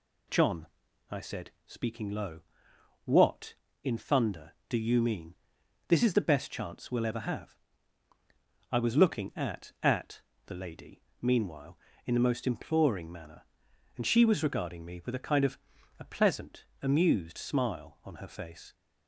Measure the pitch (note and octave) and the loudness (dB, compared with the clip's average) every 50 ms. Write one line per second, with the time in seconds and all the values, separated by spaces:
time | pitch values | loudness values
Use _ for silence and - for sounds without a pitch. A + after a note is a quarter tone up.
0 | _ _ _ _ _ _ - - D#3+ A2+ F#2 E2 D#2 - _ _ _ _ _ _ | _ _ _ _ _ _ 2 2 4 4 2 -4 -8 -14 _ _ _ _ _ _
1 | _ _ G#2 G2 - - - F#2 F2 - _ _ _ _ - - - A#2 - - | _ _ -10 -10 -8 -8 -8 -8 -8 -10 _ _ _ _ -8 -6 -6 -6 -4 -6
2 | G#2+ G2+ G2+ G#2+ G#2 F2+ D#2+ D#2+ _ _ _ _ _ _ _ _ _ _ _ _ | -6 -4 -4 -4 -4 -6 -8 -12 _ _ _ _ _ _ _ _ _ _ _ _
3 | _ B2 B2+ F3 E3+ G#2 - _ - - - _ _ _ _ _ _ C3+ A#2 A2+ | _ 4 6 6 6 6 4 _ -18 -18 -18 _ _ _ _ _ _ -4 -4 -4
4 | - - D3 C3 A#2 A2 F#2+ E2 D#2 - _ _ _ _ - A#2 A2 A2+ A#2+ A#2+ | 0 2 2 4 4 2 0 -4 -12 -18 _ _ _ _ -4 -2 0 2 2 2
5 | A#2 A#2 A2 F2 D#2+ E2 E2 _ _ _ _ _ _ _ _ _ _ _ E3+ D3 | 2 0 -2 -4 -6 -14 -18 _ _ _ _ _ _ _ _ _ _ _ 2 4
6 | A#3+ G#3+ E3+ G3+ C#3+ - D3 C3 - - - - G#2+ F2 F2 - - - B2 A#2+ | 4 4 2 2 2 2 0 0 0 -6 -8 -6 -6 -6 -8 -12 -8 -4 -2 -2
7 | A2+ A2+ G#2 A2+ G#2 F3+ E3 G2+ F#2 _ _ _ _ _ _ _ _ _ _ _ | -2 -2 -4 -4 -4 -4 -6 -6 -8 _ _ _ _ _ _ _ _ _ _ _
8 | _ _ _ _ _ _ _ _ _ _ _ _ _ _ B2+ B2 A#2 A#2+ A2 C#3+ | _ _ _ _ _ _ _ _ _ _ _ _ _ _ -2 0 0 2 6 6
9 | F#3 E3 - - G2 - _ E3+ C#3+ A2 E2 - - - _ _ - D3 A#2 F#2 | 4 4 4 -6 -8 -8 _ -4 -4 -4 -4 -8 -14 -20 _ _ 2 2 2 2
10 | - _ - - _ _ _ _ _ - F#2 F2+ F#2+ F2 E2 D#2+ - - G#2 _ | -2 _ -20 -20 _ _ _ _ _ -10 -8 -8 -8 -8 -10 -12 -16 -18 -20 _
11 | _ _ _ _ - A#2+ B2+ A#2+ G#2+ F2+ D#2 D2 D2 D#2+ F2+ _ _ _ _ _ | _ _ _ _ 0 2 2 2 2 -2 -8 -12 -14 -16 -18 _ _ _ _ _
12 | _ - A#2+ A#2+ B2 B2 A#2+ - - C3 A#2+ - - - D#3+ D#3+ D#3 C3+ G#2 F#2 | _ 0 2 2 4 2 2 0 -2 -2 -2 -2 -4 -2 2 4 4 4 2 0
13 | E2 E2 F2 E2+ D#2+ D2+ D#2 D#2+ _ _ _ _ _ _ _ _ _ _ _ - | -6 -8 -12 -12 -14 -14 -16 -20 _ _ _ _ _ _ _ _ _ _ _ -6
14 | - - - A#3 A#3+ A3 G#3+ D3 D#3+ D3 - A#2 F2+ E2+ F2 E2+ E2 E2+ F2 F2 | -4 2 4 6 6 6 4 2 0 -2 0 -2 -4 -4 -6 -10 -10 -10 -10 -8
15 | - - A2+ B2+ - - D3 C#3+ C#3 C3+ - _ _ _ _ - - _ _ - | -8 -6 -6 -6 -2 0 2 2 2 2 0 _ _ _ _ -20 -20 _ _ -18
16 | C#3 - - - A3 F#3+ - - - - - - - _ _ _ - C3+ C#3 D#3 | -16 -16 -2 2 2 2 2 0 -12 -14 -16 -20 -20 _ _ _ -2 0 2 4
17 | F#3 F3 C3+ G2 E2 E2 - - - - - C3+ B2+ A2+ F2+ D#2 D2+ D2+ - _ | 4 4 4 2 -2 -8 -12 -12 -8 -4 -2 0 0 0 -4 -6 -10 -16 -20 _
18 | _ G2 F2+ - G2+ F#2 - - F2+ E2 E2 - - - _ _ _ _ _ _ | _ -14 -12 -12 -12 -12 -10 -10 -10 -10 -12 -16 -20 -20 _ _ _ _ _ _
19 | _ | _